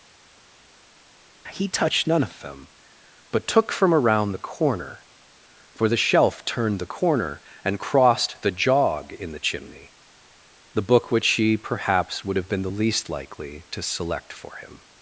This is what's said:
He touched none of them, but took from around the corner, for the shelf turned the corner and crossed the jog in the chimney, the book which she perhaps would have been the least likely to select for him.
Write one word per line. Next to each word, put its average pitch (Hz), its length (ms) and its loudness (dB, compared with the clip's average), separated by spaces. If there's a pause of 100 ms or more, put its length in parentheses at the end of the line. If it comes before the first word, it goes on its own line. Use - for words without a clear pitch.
(1500)
He 196 160 -4
touched - 400 0
none 160 160 4
of - 180 -4
them, 69 280 -14 (640)
but - 160 0
took 220 240 2
from 175 220 4
around 110 380 4
the 95 60 -6
corner, 87 680 -4 (680)
for 110 140 2
the 113 80 2
shelf - 500 2
turned 107 340 -2
the 90 60 -4
corner 117 560 -2 (220)
and 98 160 -2
crossed - 640 2
the 101 100 0
jog 92 600 0
in 82 200 -10
the 76 80 -10
chimney, - 520 -10 (840)
the 107 80 0
book 117 280 2
which 113 140 2
she 110 320 2
perhaps - 680 -2
would 98 120 -2
have 92 120 -2
been 95 140 -2
the 95 80 -4
least 104 400 -2
likely 73 600 -10
to 98 100 -10
select 85 520 -6
for - 240 -16
him. - 260 -18 (180)